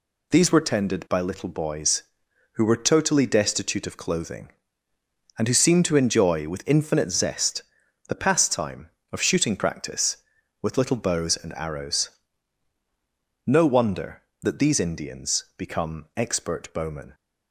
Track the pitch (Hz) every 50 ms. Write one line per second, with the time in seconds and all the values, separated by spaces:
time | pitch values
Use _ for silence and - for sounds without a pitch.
0 | _ _ _ _ _ _ - 156 180 - - 156 151 - 123 107 101 92 95 87
1 | - _ 92 92 92 90 95 - - 92 80 - 80 78 76 78 78 - - -
2 | - _ _ _ _ _ _ _ _ _ _ - 113 104 117 - - - 160 160
3 | 151 - 151 143 131 104 - 107 104 - - - 131 - - 101 - - - -
4 | - - 85 82 82 - 62 53 52 - _ _ _ _ _ _ _ _ _ _
5 | _ _ _ _ _ _ _ - 113 113 123 - - 165 170 180 170 - 156 139
6 | 131 113 - 113 98 87 85 78 76 78 90 98 - - 143 156 147 - - 156
7 | - - 92 - - 80 - - - - - - - _ _ _ _ _ _ _
8 | _ - - - - 196 185 - - - - - 80 71 65 65 78 _ _ _
9 | _ _ - - - - - 180 - 120 98 - - 82 - - - - 78 -
10 | - - - _ _ _ _ _ _ _ _ _ - 107 - 139 131 - 139 113
11 | - 98 87 85 82 85 - - - 82 76 - 78 80 76 71 71 73 - -
12 | - - _ _ _ _ _ _ _ _ _ _ _ _ _ _ _ _ _ _
13 | _ _ _ _ _ _ _ _ _ - 127 160 170 147 120 127 120 107 92 80
14 | 78 - - - _ _ _ _ - 104 - - 135 151 143 - 95 85 82 76
15 | 76 67 65 67 67 - - - - _ _ - 95 - - 92 82 80 80 78
16 | 76 _ _ 113 120 - - - _ - 82 71 - - _ 82 80 80 76 71
17 | 67 - - _ _ _ _ _ _ _